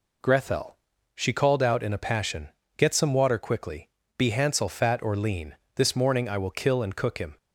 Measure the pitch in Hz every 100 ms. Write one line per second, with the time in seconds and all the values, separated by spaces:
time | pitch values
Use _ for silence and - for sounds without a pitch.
0 | _ _ - 135 - 80 - _ _ _
1 | _ - - 120 143 143 127 120 107 101
2 | - 113 98 87 76 _ _ - 151 -
3 | 156 131 135 113 - 117 - 76 - _
4 | _ - 123 110 143 - 98 - 117 120
5 | 110 101 110 90 76 - _ - 131 127
6 | 131 127 113 101 95 - 139 127 104 -
7 | 123 - 85 - _